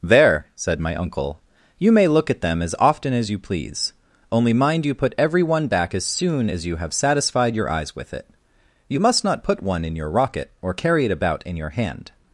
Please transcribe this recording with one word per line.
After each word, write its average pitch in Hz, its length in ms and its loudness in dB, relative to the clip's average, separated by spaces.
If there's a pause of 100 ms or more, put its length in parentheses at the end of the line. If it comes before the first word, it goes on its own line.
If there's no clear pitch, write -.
"There," 98 520 6
said 82 240 -4
my 80 160 -2
uncle, 71 460 -4 (360)
"you 208 140 4
may 208 160 6
look 156 240 2
at - 100 -2
them 85 220 0
as 85 160 -4
often 135 340 2
as 117 180 -2
you 104 80 -2
please; - 540 -6 (400)
only 117 220 2
mind 147 320 2
you 139 100 -2
put 135 220 -2
every 165 260 0
one 156 240 0
back 90 260 0
as 92 120 -4
soon 151 440 -2
as 82 160 -4
you 85 120 -4
have 82 160 -6
satisfied 139 600 0
your 104 160 -2
eyes 78 280 -4
with - 160 -10
it. 65 120 -10 (600)
You - 140 -2
must 233 240 2
not 165 180 -2
put - 180 -2
one 90 220 -2
in 82 140 -4
your 78 120 -6
rocket, 98 420 -2 (100)
or 92 120 -4
carry 165 300 0
it 107 80 0
about 80 340 -2
in 87 120 -8
your 76 140 -8
hand." 82 400 -6 (220)